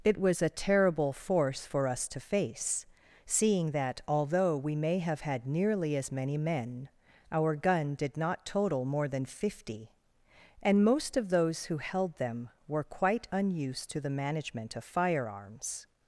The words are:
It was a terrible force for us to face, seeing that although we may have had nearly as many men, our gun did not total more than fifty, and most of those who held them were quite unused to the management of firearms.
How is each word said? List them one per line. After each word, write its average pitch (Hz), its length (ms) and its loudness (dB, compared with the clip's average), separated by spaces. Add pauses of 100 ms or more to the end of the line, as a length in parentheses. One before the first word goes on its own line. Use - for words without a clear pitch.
It 214 140 4
was 185 240 2
a 165 80 2
terrible 170 640 2
force 147 520 0
for 139 220 0
us 127 220 -2
to - 100 -8
face, - 680 -2 (400)
seeing 190 460 4
that 135 360 -2
although 151 500 2
we 147 180 -2
may 156 240 2
have 165 220 -2
had 131 240 -2
nearly 165 520 0
as 135 140 -4
many 135 260 -2
men, 135 500 -2 (440)
our 160 260 2
gun 151 380 2
did 139 200 -4
not 160 300 -4
total 170 400 0
more 143 240 0
than 135 160 -2
fifty, - 680 -8 (720)
and 202 220 6
most 269 320 2
of 214 120 0
those 165 360 2
who 160 140 -2
held 185 380 -2
them 120 320 -4 (180)
were 147 160 -2
quite 196 480 -2
unused 175 600 -2
to 160 80 -4
the 143 100 -4
management 139 680 -4
of 117 100 -8
firearms. 117 1000 -4 (220)